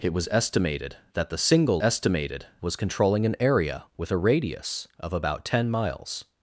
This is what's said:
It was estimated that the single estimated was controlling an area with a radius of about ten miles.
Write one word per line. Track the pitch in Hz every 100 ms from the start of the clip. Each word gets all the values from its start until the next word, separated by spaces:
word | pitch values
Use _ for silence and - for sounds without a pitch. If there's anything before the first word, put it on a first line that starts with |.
It | 90
was | 85 82
estimated | 110 - 113 87 71 69 - _
that | - 82
the | 82
single | - 160 156 87
estimated | 113 - 107 85 71 69 - _
was | 87 -
controlling | 98 - 98 107
an | 110 -
area | 127 131 76 67 - -
with | 85
a | 92
radius | 98 151 110 65 - - - _
of | 82
about | 87 78 76 -
ten | 120 120
miles. | 113 104 67 - - - _